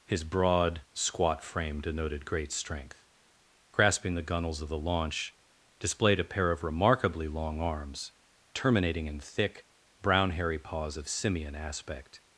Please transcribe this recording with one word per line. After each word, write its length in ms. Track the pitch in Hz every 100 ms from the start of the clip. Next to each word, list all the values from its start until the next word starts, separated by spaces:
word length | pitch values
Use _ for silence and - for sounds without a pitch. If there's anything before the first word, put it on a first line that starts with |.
His 180 | - 95
broad, 580 | 80 92 92 87 85 85 -
squat 500 | - - - 85 78
frame 380 | - 90 80 73
denoted 440 | 80 80 78 73
great 260 | 73 85 73
strength. 540 | - - 76 64 - _ _ _ _ _ _ _
Grasping 440 | - 104 - 92
the 80 | 87
gunwales 380 | 82 85 85 78
of 80 | 76
the 100 | 78
launch, 580 | 80 85 80 - - _ _ _ _ _
displayed 400 | - - 110 95
a 60 |
pair 260 | 85 101 87
of 120 | 85
remarkably 640 | 82 80 104 131 95 82 78
long 320 | 78 80 82
arms, 520 | 85 76 73 67 - _ _ _ _
terminating 540 | - 135 110 87 82 80
in 120 | 76
thick, 480 | - - 104 - _ _ _ _
brown 300 | 98 95 95
hairy 280 | 80 85 78
paws 380 | - 80 78 76
of 100 | 71
simian 480 | - 113 85 76
aspect. 680 | 73 76 71 - 73 - - _